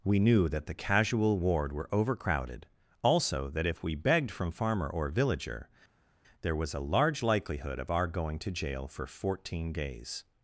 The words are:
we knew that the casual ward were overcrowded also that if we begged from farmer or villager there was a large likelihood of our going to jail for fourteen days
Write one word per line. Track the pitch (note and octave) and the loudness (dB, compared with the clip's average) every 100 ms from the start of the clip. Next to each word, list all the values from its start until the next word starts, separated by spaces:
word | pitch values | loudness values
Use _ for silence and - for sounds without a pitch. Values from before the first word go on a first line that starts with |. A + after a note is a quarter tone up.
we | F#2+ G2+ | 4 4
knew | G#2+ A2+ E2 | 6 6 4
that | D2+ | 0
the | D2 | -4
casual | F2+ - G2+ A2 A#2 G#2+ G2+ | -8 2 2 4 2 2 2
ward | F2+ E2 D2 | 2 2 0
were | D2 - | -4 0
overcrowded | G#2 A2 A#2+ - D2 B1 A#1+ - _ _ _ | 0 0 -2 0 -2 -2 -10 -16 _ _ _
also | A#2+ E3 - C#2 C#2 | 4 4 2 -2 -2
that | D#2+ E2 | 0 0
if | E2 | 0
we | E2+ | -4
begged | D2+ B2+ E3 C3+ | -2 2 2 0
from | - F2 | -2 -4
farmer | - A2 G#2+ D2 | -2 -2 0 0
or | E2+ D2 | -2 0
villager | E2 C3+ F2 - A1+ - _ _ _ _ _ _ _ | 0 2 0 -4 -10 -12 _ _ _ _ _ _ _
there | E2+ D#2 | -2 0
was | D#2 | -2
a | D2 | -4
large | C#2+ G2+ D#3 D3 | 0 2 2 0
likelihood | A2+ G#2+ - D2 D2 B1+ | 2 2 0 -6 -4 -6
of | C2 | -2
our | E2+ F2+ | 0 0
going | F2 D#2+ D#2 | -2 -4 -4
to | G#2+ | -6
jail | F2+ D2+ C2 C2+ | -6 -4 -6 -8
for | - C2 | -8 -10
fourteen | - G2 F#2+ - E2+ E2 | -4 -4 -4 -6 -6 -4
days | D#2 C#2+ A#1 A#1+ - - _ | -4 -6 -8 -12 -14 -14 _